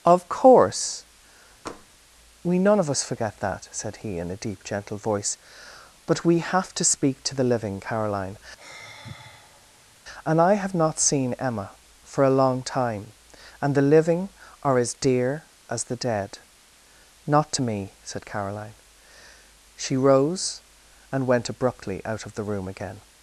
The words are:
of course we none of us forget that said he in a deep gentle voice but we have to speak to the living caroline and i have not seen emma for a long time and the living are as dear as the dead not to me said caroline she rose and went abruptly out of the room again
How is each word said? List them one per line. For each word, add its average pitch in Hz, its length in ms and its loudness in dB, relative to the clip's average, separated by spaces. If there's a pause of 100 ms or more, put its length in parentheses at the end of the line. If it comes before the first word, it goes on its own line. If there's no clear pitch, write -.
of 180 260 4
course - 760 6 (1400)
we 180 160 2
none 202 220 6
of 156 80 0
us - 160 -2
forget 113 340 -4
that - 320 -4
said - 260 -10
he 98 220 -6
in 85 120 -6
a 95 60 -8
deep 101 280 -10
gentle 104 320 -8
voice 101 400 -4 (680)
but 160 180 0
we 170 140 4
have - 360 -2
to - 80 -4
speak - 400 0
to - 120 -6
the 135 100 0
living 107 340 0
caroline 101 580 -4 (1900)
and 160 180 2
i 185 120 4
have 190 200 -2
not 160 240 0
seen 131 360 0
emma 113 420 -6 (260)
for - 220 0
a 135 140 4
long 131 260 2
time 117 480 -4 (500)
and 143 140 0
the 139 60 4
living 165 480 4 (340)
are 135 140 2
as 120 160 0
dear 131 540 0 (220)
as 117 140 -6
the 123 120 -6
dead 107 440 -4 (840)
not 147 280 0
to 139 100 -4
me 107 420 -4
said - 220 -12
caroline 104 520 -8 (1000)
she - 220 -4
rose 139 640 2 (500)
and 135 140 -2
went 123 240 0
abruptly 117 560 -4
out 110 180 -6
of 104 80 -14
the 110 120 -8
room 101 220 -4
again 98 360 -12 (200)